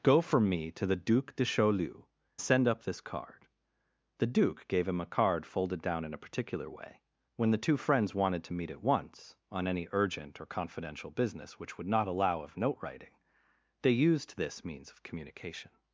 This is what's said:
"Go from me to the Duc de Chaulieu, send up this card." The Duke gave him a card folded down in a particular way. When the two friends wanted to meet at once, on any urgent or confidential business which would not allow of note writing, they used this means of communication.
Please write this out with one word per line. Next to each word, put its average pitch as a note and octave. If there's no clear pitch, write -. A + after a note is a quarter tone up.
"Go C#3+
from A#2+
me E2
to -
the F#2+
Duc A2+
de B2+
Chaulieu, G2+
send C3
up A2+
this -
card." -
The B2
Duke B2
gave F2+
him F2+
a D#2+
card F#2
folded F#2
down E2
in D#2
a D2
particular -
way. -
When A2+
the A2
two D3
friends A2+
wanted F#2
to -
meet F2
at -
once, A2
on F#2
any F2+
urgent F2+
or -
confidential E2
business D#2
which -
would F2
not G#2+
allow F2+
of D2
note A#2+
writing, C2
they C3
used D3
this -
means C#2+
of -
communication. -